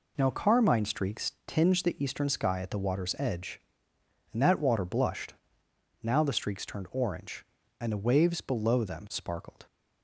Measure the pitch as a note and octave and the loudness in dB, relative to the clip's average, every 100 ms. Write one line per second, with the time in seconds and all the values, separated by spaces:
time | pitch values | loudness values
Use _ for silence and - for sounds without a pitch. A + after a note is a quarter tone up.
0 | _ - C3+ - - A#3+ G#3 A#2 G#2+ - | _ 0 0 2 4 4 6 4 0 -2
1 | F#2+ A2 - _ - - E3+ F#3 F3 - | -4 -2 -8 _ -4 2 4 4 0 -2
2 | C#3 - C#3+ - G2+ F#2 F#2 G#2 F#2+ F#2 | -6 -2 -4 0 -2 -2 -4 -2 -2 -2
3 | F2+ - C3+ F2 - - _ _ _ _ | -4 -4 -2 -4 -8 -14 _ _ _ _
4 | _ _ _ A#2 C#3+ F#3 D3 A2 F2+ A#2 | _ _ _ 2 2 4 2 2 0 0
5 | A2+ - - - _ _ _ _ _ _ | 0 -2 -12 -16 _ _ _ _ _ _
6 | A2+ C3 D3+ A#2+ - G2 - G#2 F#2 C3 | 0 2 2 0 -4 -4 -8 -8 -6 -2
7 | A#2 F2 F2 - _ _ _ _ A#2 G#2 | 0 -2 -8 -14 _ _ _ _ -4 0
8 | A2 C3+ E3+ E3+ - A#2+ G#2+ B2 G2 D#2+ | 4 4 4 0 -4 0 2 2 0 -6
9 | - - - E2+ - _ - _ _ _ | -8 -8 -6 -6 -8 _ -20 _ _ _